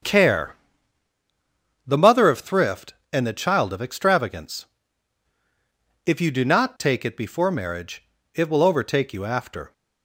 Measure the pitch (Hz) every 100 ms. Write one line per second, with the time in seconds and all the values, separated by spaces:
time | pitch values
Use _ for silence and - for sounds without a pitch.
0 | - 208 170 92 71 - _ _ _ _
1 | _ _ _ _ _ _ _ _ - 139
2 | 196 240 196 123 - 190 131 92 - _
3 | _ 131 117 107 - 190 104 95 123 -
4 | 190 185 120 85 78 - - _ _ _
5 | _ _ _ _ _ _ _ _ _ _
6 | - 165 170 131 127 185 254 _ 147 127
7 | 120 - 107 - 185 156 90 87 87 -
8 | _ _ _ - 160 151 180 151 110 139
9 | 131 98 101 123 - 85 73 _ _ _